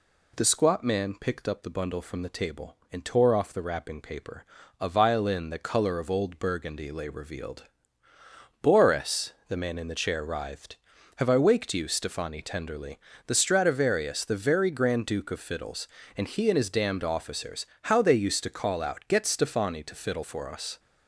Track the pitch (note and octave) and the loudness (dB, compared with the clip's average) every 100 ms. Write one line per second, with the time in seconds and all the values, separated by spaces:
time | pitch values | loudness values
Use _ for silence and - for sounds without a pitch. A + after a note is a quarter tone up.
0 | _ _ _ - - - D#3 F#3 B2 G#2 | _ _ _ 0 2 4 4 2 0 0
1 | G2 G2+ - - - G2+ - F2 F2+ F2 | -2 -4 -6 -4 -6 -6 -6 -4 -4 -4
2 | - F2 F2+ - F2 - - _ _ F2+ | -6 -8 -8 -6 -6 -6 -14 _ _ -12
3 | - B2 B2 G#2+ G2 G2 E2+ E2+ - D2+ | 0 4 6 4 0 -6 -6 -6 -8 -14
4 | - D2 - - _ - - _ F#2+ F#2+ | -10 -12 -12 -16 _ -20 -20 _ -2 4
5 | A2+ A#2 G#2 F#2 D#2+ E2 - A#2 G#2 E2+ | 4 4 0 -2 -4 -8 -2 0 2 -2
6 | E2 F#2+ G2 E2+ F#2 F2+ E2 D#2 C#2+ D2+ | -2 -2 -2 -4 -4 -4 -6 -10 -10 -8
7 | D2+ D2 D2 C#2 - - - _ _ _ | -8 -10 -12 -10 -10 -12 -18 _ _ _
8 | _ _ - - - _ C3+ G#3 C#3 D2 | _ _ -20 -20 -20 _ 6 8 8 6
9 | - - - _ _ F2+ F2 E2+ E2 D#2+ | 0 -4 -6 _ _ -4 -2 -4 -6 -4
10 | - D#2+ D2+ D#2 C#2 C#2 - - _ _ | -2 -2 -4 -6 -6 -10 -16 -20 _ _
11 | - - B2 B2+ E3 A#3 - F#2 D#2 - | -20 -2 4 6 6 4 0 -4 -2 -4
12 | G2 - E2 D#2 - F#2 D#2+ D2+ C#2+ - | -4 -6 -6 -8 -6 -6 -6 -8 -10 -12
13 | - - - A#2 - F#3+ F3+ C3+ C3+ F2+ | -20 -20 -2 0 4 4 4 2 2 2
14 | D2 - - G2+ A2+ F3 F#3+ C3+ B2+ A#2+ | -2 -6 -4 0 2 2 2 2 2 2
15 | A2 G#2 - F2 - E2+ A1 - - - | 0 -2 -2 -10 -6 -8 -6 -10 -12 -16
16 | - - G#2 - A3+ E3+ G#2 A2+ G#2 F#2+ | -12 -6 -4 2 4 4 2 0 0 0
17 | E2+ E2 - - - - - _ - A3 | -2 -2 -4 -10 -8 -10 -12 _ 2 4
18 | F#3+ A#2+ G2 - - - G#2+ F2+ D2+ - | 6 6 4 -2 -4 -4 -2 -2 -4 -6
19 | _ G#3 - - - A#2+ G2 E2 - - | _ 0 0 0 0 2 0 -4 -12 -8
20 | - F#2+ - E2 C#2 D#2 - - _ _ | -6 -6 -6 -8 -8 -8 -10 -10 _ _